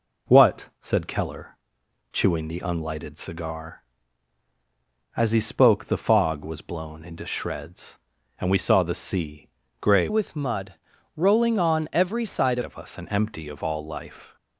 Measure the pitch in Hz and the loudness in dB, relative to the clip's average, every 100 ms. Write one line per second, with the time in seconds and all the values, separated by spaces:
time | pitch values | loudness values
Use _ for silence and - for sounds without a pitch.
0 | _ _ _ 131 117 - - _ - 92 | _ _ _ 8 8 4 -16 _ -2 -2
1 | 82 - 82 73 - _ _ _ _ _ | -2 -4 -4 -8 -14 _ _ _ _ _
2 | _ - 101 82 78 85 - 85 78 76 | _ 0 2 2 -2 -4 -2 -2 -4 -6
3 | 78 80 - 82 80 80 80 - _ _ | -8 -10 -10 -6 -6 -6 -10 -16 _ _
4 | _ _ _ _ _ _ _ _ _ _ | _ _ _ _ _ _ _ _ _ _
5 | _ - 113 113 - - 123 104 - 101 | _ -2 0 2 0 4 4 4 0 -4
6 | - 107 85 76 80 80 - 85 80 78 | 2 2 2 -2 -8 -10 -8 -8 -8 -10
7 | 82 82 - - 87 76 76 - - - | -12 -10 -10 -6 -6 -8 -10 -16 -20 -20
8 | _ _ _ _ 92 95 - 104 85 85 | _ _ _ _ 0 0 4 4 4 -2
9 | - 95 78 76 _ _ _ _ 104 101 | -2 -2 -4 -10 _ _ _ _ 2 4
10 | 82 214 - 151 139 104 98 - _ _ | 4 -2 -2 -6 -4 -4 -6 -16 _ _
11 | _ - 185 220 233 220 170 160 156 160 | _ 0 2 4 2 2 2 0 0 0
12 | 180 233 226 - 131 123 78 - - - | 0 -2 -4 0 0 0 -4 -10 -12 -12
13 | 85 104 107 - 76 73 85 78 78 73 | -2 0 0 -4 -10 -6 -4 -4 -4 -8
14 | 80 - - _ _ | -10 -16 -20 _ _